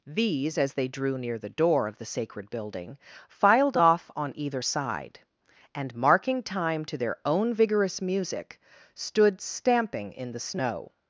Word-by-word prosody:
These, 155 -2 -1
as 140 -2 +1
they 135 -2 -1
drew 135 +1 -3
near 120 -2 -5
the 105 -2 -10
door 160 -6 +2
of 105 +1 -10
the 115 - -12
sacred 105 -2 -7
building, 105 +1 -9 0.3
filed 250 +8 +5
off 165 0 +5
on 145 -2 -4
either 140 -4 -5
side, - - -3 0.5
and, 135 -4 -7
marking 190 - +4
time 165 -6 -2
to 155 -2 -7
their 120 -2 -2
own 205 +11 +1
vigorous 210 -3 +2
music, 185 -1 -4 0.3
stood 210 -2 +3
stamping 230 - 0
in 125 -2 -10
the 120 - -8
snow. - - -4
150 Hz, 155 wpm, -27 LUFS, 125-195 Hz, 0.5 s, filed